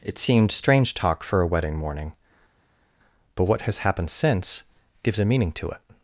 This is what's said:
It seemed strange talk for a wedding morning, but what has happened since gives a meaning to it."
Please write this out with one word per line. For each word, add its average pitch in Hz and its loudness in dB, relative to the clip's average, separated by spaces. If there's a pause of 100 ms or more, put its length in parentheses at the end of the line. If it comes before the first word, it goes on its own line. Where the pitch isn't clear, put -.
It - -6
seemed 110 4
strange 135 2
talk 85 -2
for 95 0
a 87 2
wedding 78 -2
morning, 76 -6 (1200)
but 92 0
what 107 0
has - -2
happened 92 -2
since - -2 (400)
gives 107 -2
a 101 2
meaning 110 2
to - -8
it." - -12 (200)